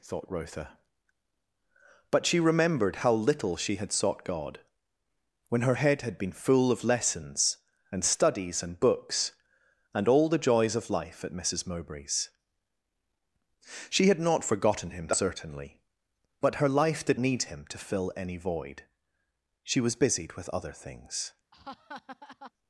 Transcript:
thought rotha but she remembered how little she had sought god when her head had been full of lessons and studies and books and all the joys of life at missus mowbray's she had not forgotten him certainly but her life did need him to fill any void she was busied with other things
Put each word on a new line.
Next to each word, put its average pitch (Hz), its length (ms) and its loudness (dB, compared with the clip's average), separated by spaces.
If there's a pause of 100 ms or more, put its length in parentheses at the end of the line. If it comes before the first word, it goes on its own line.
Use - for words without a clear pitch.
thought - 260 -8
rotha 80 500 -8 (1300)
but 139 160 2
she 175 140 4
remembered 160 580 4
how 123 160 4
little 113 420 0
she 101 200 -4
had 95 160 -8
sought - 340 0
god 73 340 -6 (920)
when 120 120 2
her 123 140 4
head 139 280 2
had 113 140 -6
been 92 160 -4
full 127 400 4
of 113 120 0
lessons 90 760 0 (340)
and 95 120 -2
studies 98 580 0
and 87 180 -8
books - 520 2 (640)
and 101 120 2
all 151 220 6
the 160 80 2
joys 113 380 2
of 107 160 -4
life 85 320 -4
at - 80 -8
missus 87 340 -4
mowbray's 78 640 -6 (1600)
she 196 180 4
had 180 120 6
not 165 240 2
forgotten 104 480 0
him 82 200 -10
certainly 76 680 -4 (580)
but 139 160 2
her 143 140 2
life 147 340 2
did 120 160 2
need 127 240 0
him 73 240 -10
to - 100 -14
fill 92 380 -4
any 90 220 -6
void 82 460 -6 (760)
she - 200 0
was 117 140 0
busied 101 360 0
with - 180 -12
other 80 220 -6
things - 640 -12 (1400)